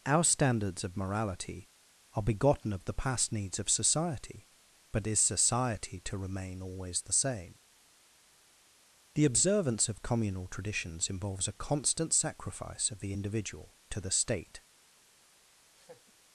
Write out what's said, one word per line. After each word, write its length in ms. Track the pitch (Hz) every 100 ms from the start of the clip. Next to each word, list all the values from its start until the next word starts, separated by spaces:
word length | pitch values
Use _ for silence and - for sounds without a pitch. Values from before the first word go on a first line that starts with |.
Our 200 | - 151
standards 600 | 165 - 139 117 101 87
of 140 | 95 95
morality 680 | 95 104 110 87 - 87 - _ _ _ _
are 100 | -
begotten 500 | 104 101 135 143 110
of 120 | 98
the 80 | -
past 380 | - 135 123 -
needs 280 | 110 98 -
of 100 | 98
society, 760 | - - 151 175 135 - - - _ _ - _
but 140 | 113
is 140 | 101 107
society 800 | - 98 - 120 127 104 - 92
to 180 | - 101
remain 420 | 95 95 95 92
always 440 | 92 92 92 90
the 100 | -
same? 420 | - 139 113 87 - _ _ _ _ _ _ _ _ _ _ _ _ _ _ _
The 120 | -
observance 640 | 147 120 180 208 151 107 -
of 120 | 107
communal 460 | - 117 107 92 92
traditions 640 | - 101 104 90 82 -
involves 360 | 95 101 95 104
a 60 |
constant 600 | - - 147 120 - 160
sacrifice 760 | - 156 - - - - - -
of 80 | 107
the 160 | 101
individual 640 | 98 101 110 98 - 85 _ _
to 100 | 104
the 120 | 92
state. 500 | - - 101 - - _ _ _ _ _ _ - _ _ _ _ _ - 165 - _ _